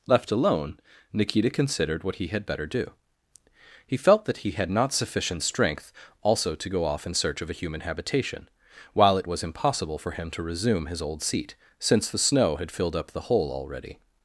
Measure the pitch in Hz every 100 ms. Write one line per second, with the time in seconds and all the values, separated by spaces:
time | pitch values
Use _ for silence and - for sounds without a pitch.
0 | - 123 - 110 185 95 73 - _ -
1 | _ 107 101 107 117 - 139 - 76 78
2 | 95 - 87 104 104 76 76 127 - _
3 | _ _ _ _ _ _ - - _ 131
4 | - 214 - - 104 101 87 101 131 -
5 | 117 98 - 85 - - 95 76 - -
6 | - _ 104 110 - 78 98 92 80 73
7 | 87 85 80 71 82 82 87 76 85 78
8 | - 139 - - - _ _ - - -
9 | 101 95 85 85 85 - 143 - 80 76
10 | 87 - 82 85 82 85 117 95 78 82
11 | 76 80 - 92 - - _ _ - 113
12 | - 104 - 131 98 76 82 - 87 82
13 | - 82 - 117 73 67 69 67 - -
14 | _ _